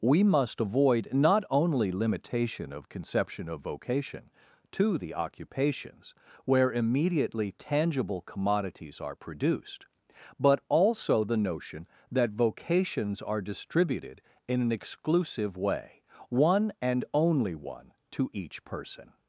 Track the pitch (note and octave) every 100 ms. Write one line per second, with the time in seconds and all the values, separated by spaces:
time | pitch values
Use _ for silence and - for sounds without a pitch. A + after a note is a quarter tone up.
0 | A#2+ D#3+ G#3 D#3+ A#2+ - G#2+ A#2 C#3 A#2+
1 | G2+ C3+ D3+ G#3 - C#3 E3+ C#3 G2+ F#2
2 | A2+ F#2 - B2 A#2+ - D2 C#2+ - F#2+
3 | E2 A2+ G2 - E2+ D#2+ D2 D2 - C3
4 | C#3 C#2 B1 _ _ _ _ - G#3+ D#3+
5 | E2+ D#2+ E2 - - - D3 C#3 - D#2+
6 | - _ - - - C3 B2+ A#2+ A2+ C3
7 | F3 E3+ A#2 A2+ G#2 - - D3 E3 C#3
8 | F#2+ F#2 - G2+ G2 G#2 G2 - D2+ -
9 | D2 C#2+ - D#2 D#3 D3 - - - _
10 | _ - - - C3+ C#3 _ D3+ G3+ A3+
11 | - A#2 G#2 A2+ G2+ D#2+ - D#2+ E2+ _
12 | _ B2+ A#2+ G#2 A#2 - - F3 F#3 -
13 | G#2 G2 - G#2+ F#2+ G2+ - D#3+ F3 G2
14 | C2+ C2 _ _ - B2+ A#2+ A2+ - -
15 | - E3+ E3+ - G#2 F#2 G2 D#2 G#1+ _
16 | _ - - B2 D#3 G3 G#3+ - B2+ B2+
17 | - D3 E3+ D#3 G#2 D#2+ C#2 B1 A1+ _
18 | _ - C3 G#2 F2 - - E2 - -
19 | - _